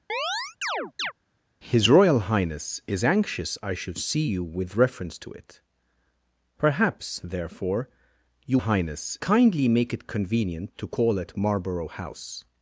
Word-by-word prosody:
His 115 Hz, -4 st, +4 dB
royal 165 Hz, 0 st, +8 dB
highness 95 Hz, -8 st, -2 dB
is 100 Hz, -2 st, -2 dB
anxious 205 Hz, +4 st, +1 dB
I 100 Hz, -3 st, -4 dB
should 90 Hz, -1 st, -7 dB
see 155 Hz, -, 0 dB
you 95 Hz, -9 st, -2 dB
with 90 Hz, +4 st, -6 dB
reference 125 Hz, -, +1 dB
to -, -, -14 dB
it. -, -, -19 dB, 1.0 s
Perhaps, -, -, +1 dB
therefore, 90 Hz, -2 st, -4 dB, 0.6 s
you 130 Hz, 0 st, +3 dB
highness 95 Hz, -, -1 dB
kindly 185 Hz, -, +4 dB
make 120 Hz, +1 st, +3 dB
it -, -, -7 dB
convenient 100 Hz, -3 st, -3 dB
to -, -, -7 dB
call 115 Hz, -5 st, +1 dB
at 90 Hz, -, -10 dB
Marlborough 95 Hz, -5 st, -2 dB
House. -, -, -10 dB
105 Hz, 125 wpm, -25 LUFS, 90-125 Hz, 1.0 s, royal